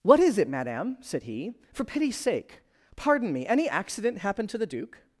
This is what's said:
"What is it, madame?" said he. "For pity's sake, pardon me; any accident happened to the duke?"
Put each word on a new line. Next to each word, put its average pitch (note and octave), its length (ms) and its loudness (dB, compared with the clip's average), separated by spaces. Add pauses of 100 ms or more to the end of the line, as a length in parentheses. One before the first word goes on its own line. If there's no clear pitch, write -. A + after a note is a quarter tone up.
"What C#4 160 8
is E4 180 4
it, E3 100 2
madame?" C3+ 540 -6
said - 220 -6
he. A#2+ 300 -8 (200)
"For - 100 -6
pity's C#4+ 340 -2
sake, - 440 -4 (340)
pardon C4+ 360 2
me; C3 140 -2
any C#4+ 240 2
accident G3+ 500 -4
happened G3+ 300 -4
to - 80 -8
the A3 80 -2
duke?" - 380 -8 (160)